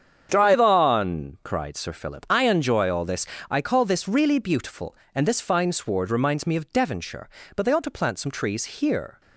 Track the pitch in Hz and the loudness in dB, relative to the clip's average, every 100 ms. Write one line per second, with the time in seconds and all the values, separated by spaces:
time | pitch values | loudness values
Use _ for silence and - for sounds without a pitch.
0 | _ _ _ 202 208 233 226 185 147 113 | _ _ _ 4 6 6 6 6 6 4
1 | 95 82 69 - - 87 73 - - 80 | 0 -2 -6 -14 -6 -4 -4 -8 -10 -8
2 | 78 71 - 220 254 180 123 110 92 87 | -10 -12 -2 0 2 2 2 2 2 0
3 | 85 92 - - - 139 - 254 220 180 | -2 -4 -6 -12 -4 -4 0 0 2 -2
4 | - 240 302 285 202 143 - - 85 _ | 0 0 2 0 0 -2 -4 -12 -12 _
5 | _ 139 151 - - 175 180 170 - 95 | _ -2 0 -2 0 0 0 -2 -2 -2
6 | 92 117 143 147 165 160 151 254 247 95 | 0 0 0 -2 -2 -4 -2 -2 0 -4
7 | - - - - - - 202 311 - - | -8 -14 -16 -20 -10 -4 0 0 -2 -4
8 | 143 98 143 - 113 104 - - 294 147 | -4 -2 -8 -4 -4 -2 -6 -4 -2 -2
9 | 67 - _ | -4 -16 _